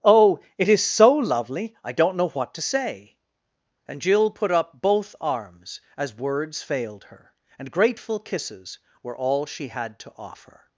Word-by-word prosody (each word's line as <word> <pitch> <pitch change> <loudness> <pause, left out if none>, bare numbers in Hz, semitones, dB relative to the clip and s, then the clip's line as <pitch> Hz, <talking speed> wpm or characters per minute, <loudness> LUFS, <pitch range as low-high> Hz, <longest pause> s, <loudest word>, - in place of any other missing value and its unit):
"Oh, 215 -1 +8 0.2
it 185 - +1
is 205 -2 +6
so 225 +5 +8
lovely 215 - -2
I - - -6
don't 170 +3 +2
know 180 -1 0
what 130 -5 -5
to 165 - -9
say!" 160 - -3 0.7
and 145 - -11
Jill 205 +4 +4
put 205 -2 -3
up 165 -1 0
both 205 +1 +1
arms, 95 - -6 0.2
as 140 -6 -5
words 140 +5 -4
failed 115 -8 -6
her, - - -25 0.2
and 135 0 -12
grateful 220 +2 0
kisses 160 - -8 0.2
were 120 -1 -9
all 135 +3 -1
she 145 -2 -9
had 115 -2 -8
to - - -16
offer. - - -17
160 Hz, 165 wpm, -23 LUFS, 130-210 Hz, 0.7 s, Oh